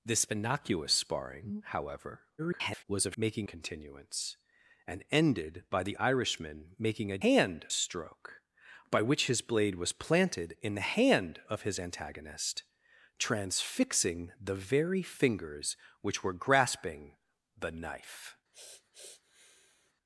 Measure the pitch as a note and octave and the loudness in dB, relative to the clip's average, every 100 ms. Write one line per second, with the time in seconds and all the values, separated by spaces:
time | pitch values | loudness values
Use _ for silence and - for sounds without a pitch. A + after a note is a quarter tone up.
0 | A2+ A2+ - G#2+ A2+ C#3+ - F2+ C#2+ - | 0 0 2 0 0 -2 0 0 2 0
1 | - D2+ B1+ C2+ G#2+ G#3 - F2+ C#2+ C#2+ | 2 -4 -4 -10 -8 -8 -4 -4 -4 -8
2 | D2 - _ - D#3+ F3 - - - G2 | -12 -14 _ -8 -6 -4 -4 -6 -4 -2
3 | F#2+ A2+ A2 A2 G2+ E2+ - D#2+ D2 C#2 | -2 0 -2 -2 -6 -8 -10 -10 -10 -16
4 | C#2 - - - _ _ _ _ - F#2 | -10 -8 -8 -10 _ _ _ _ -10 -10
5 | - D3 D#3+ G2 D#2 F2 - F#2+ F#2 - | 2 6 6 4 -2 -10 -2 0 0 0
6 | A#2 C3 A2 - D#2+ D2+ D#2 F#2 A2+ G#2+ | 2 2 0 -2 -8 -12 -16 -2 -2 0
7 | G2+ G2 A3+ C4+ A#2+ D#2+ - - - F2 | -4 2 6 6 4 -2 -6 -4 -2 -4
8 | D2+ - - - _ _ - - _ G#2+ | -10 -14 -20 -20 _ _ -20 -20 _ 2
9 | A2 D3 - A#2 - A2+ G#2 F2+ F2 - | 4 2 2 0 2 2 2 0 -4 -6
10 | - E3+ F#3+ - E2+ - G#2+ G2+ F#2+ - | 2 4 4 0 -6 -6 -4 -2 -2 4
11 | C4 E3 F2 - - G#2+ G#2+ F#2+ F2 - | 6 6 2 -8 -6 -2 -2 -4 -6 -8
12 | D2+ D#2 D#2 D#2 - - _ _ _ _ | -10 -10 -14 -6 -6 -6 _ _ _ _
13 | - _ - A2 F#2+ - - - B3+ - | -20 _ 0 0 0 -2 -2 0 2 2
14 | G2+ E2+ F2 - G2 G2 F#2+ C#3 E3+ F#3+ | 2 0 -8 -8 -4 -4 2 2 4 0
15 | F3 - C3+ G2 D#2+ D2 - - - _ | -2 2 2 4 -4 -6 -6 -6 -14 _
16 | G2+ - F#2+ F2+ - C3+ B2 - F2 D2 | -4 -2 -2 -2 4 6 6 0 -6 -8
17 | D2 _ _ _ _ - F2+ E2 E2 C2+ | -16 _ _ _ _ -8 -8 -6 -8 -8
18 | - - - - _ - - - _ - | -12 -16 -16 -18 _ -20 -20 -20 _ -20
19 | - - _ _ - - _ _ _ _ | -20 -20 _ _ -20 -20 _ _ _ _